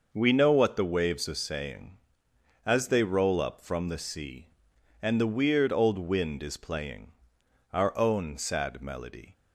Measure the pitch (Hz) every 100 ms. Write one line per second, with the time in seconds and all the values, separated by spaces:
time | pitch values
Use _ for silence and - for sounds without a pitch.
0 | _ 107 120 131 147 147 117 - 92 87
1 | 87 85 - 76 - 73 71 52 50 95
2 | _ _ _ _ _ _ - 123 127 123
3 | 104 95 95 90 64 - - 87 87 82
4 | - 82 71 64 - _ _ _ _ _
5 | 107 113 113 110 143 147 135 - 113 95
6 | 85 95 82 69 73 - - 80 73 52
7 | 53 _ _ _ _ _ _ 87 98 -
8 | 113 104 82 71 - 80 69 62 67 65
9 | 62 58 - _ _